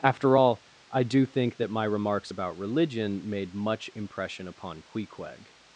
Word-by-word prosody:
After 135 0 +5
all, 125 -5 +6 0.3
I 130 - +3
do 130 +2 +4
think 125 -3 -1
that - - -1
my 110 0 -1
remarks 105 -1 -1
about 90 -4 -6
religion 110 - -1
made 100 -3 -5
much 110 +2 -3
impression 95 -3 -7
upon 90 -2 -12
Queequeg. 110 -3 -10
105 Hz, 155 wpm, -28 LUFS, 100-125 Hz, 0.3 s, all